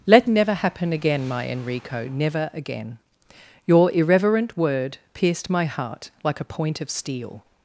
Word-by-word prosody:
Let 230 +4 +9
never 215 -2 +4
happen 180 -3 -2
again, 150 -4 0
my 125 -1 -4
Enrico, 125 -1 -6
never 155 +4 -2
again! 115 -7 -9 0.7
Your 170 +1 +7
irreverent 205 +7 +3
word 135 -6 -1 0.2
pierced 175 -1 0
my 175 -2 +1
heart 145 -5 -7
like 150 -2 -1
a - - -6
point 155 -1 -5
of 145 - -8
steel. 120 -6 -7
155 Hz, 150 wpm, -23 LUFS, 130-180 Hz, 0.7 s, Let